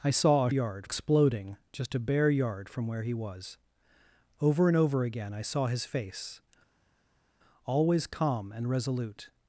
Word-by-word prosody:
I 145 Hz, -, +2 dB
saw 140 Hz, -1 st, +5 dB
a -, -, 0 dB
yard 115 Hz, -7 st, -2 dB
exploding 115 Hz, -6 st, +2 dB, 0.2 s
just 130 Hz, -1 st, -7 dB
a 130 Hz, -, 0 dB
bare 145 Hz, +5 st, +3 dB
yard 115 Hz, -8 st, -1 dB
from 115 Hz, -1 st, -5 dB
where 115 Hz, -1 st, -5 dB
he 120 Hz, 0 st, -3 dB
was. 95 Hz, -, -9 dB, 0.8 s
Over 150 Hz, +5 st, +4 dB
and 170 Hz, -1 st, +5 dB
over 140 Hz, -5 st, +3 dB
again 110 Hz, -4 st, -6 dB
I 105 Hz, +1 st, -7 dB
saw 135 Hz, +4 st, -1 dB
his 120 Hz, 0 st, -2 dB
face, 110 Hz, -10 st, -7 dB, 1.2 s
always 155 Hz, +5 st, +2 dB
calm 120 Hz, -11 st, -2 dB
and 120 Hz, +2 st, -5 dB
resolute. 125 Hz, -4 st, -3 dB
125 Hz, 160 wpm, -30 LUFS, 110-145 Hz, 1.2 s, saw